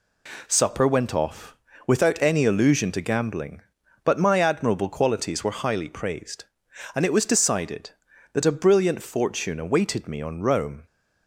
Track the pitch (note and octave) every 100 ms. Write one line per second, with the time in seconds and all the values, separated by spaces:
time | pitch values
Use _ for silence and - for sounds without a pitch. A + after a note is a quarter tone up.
0 | _ _ - - - - A2 - C3+ C3+
1 | B2 F2+ D#2 - - _ _ - - B2+
2 | E3+ - D3 D#3+ B2 G2+ C3 C#3+ G2 F#2+
3 | E2+ A2+ A#2 F#2+ D2 D2 _ _ _ _
4 | - C#3+ F#3+ G3 E3 D3+ B2 F#2+ G2 -
5 | C3 A2 - E2 G#2 - C3 G#2 D#2 -
6 | G2+ E2+ - - - _ _ - - C3+
7 | - D#3+ - A3+ - G#2 E2 - - _
8 | _ - _ C#3+ D#3 D3 F#3 G3 F3+ C#3
9 | - B2 A#2+ - - D#2+ E2 C#3+ G3+ -
10 | - D2+ D#2 D#2+ A2 B2+ D2 C#2+ D#2+ _
11 | _ _